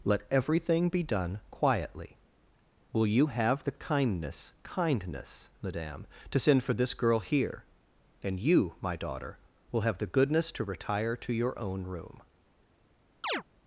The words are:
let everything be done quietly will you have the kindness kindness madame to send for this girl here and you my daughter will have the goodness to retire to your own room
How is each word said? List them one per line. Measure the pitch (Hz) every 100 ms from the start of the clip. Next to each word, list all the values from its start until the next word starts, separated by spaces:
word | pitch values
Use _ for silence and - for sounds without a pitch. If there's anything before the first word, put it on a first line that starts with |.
let | 101 101 -
everything | 139 127 160 - 165 175
be | 180
done | 165 101 87 98 -
quietly | - 143 110 80 80 - - _ _ _ _ _ _ _
will | 110
you | 110 110 151
have | 113 113 147
the | -
kindness | - - 143 131 90 73 - - _
kindness | - - 165 120 92 69 - - - _
madame | 98 85 78 73 - - -
to | 139
send | 151 135
for | -
this | 113 123
girl | - 117 113
here | 95 147 110 - - _ _ _ _ _
and | 101 92
you | 120 175 87 -
my | 92
daughter | 87 82 65 64 - _ _ _
will | 117
have | 113 98
the | 101
goodness | 135 139 156 -
to | -
retire | 98 90 - 104 113 120
to | -
your | 113 123 -
own | 101 95
room | 92 90 - - - _ _ _ _ _ _ _ _ _ - 330 - _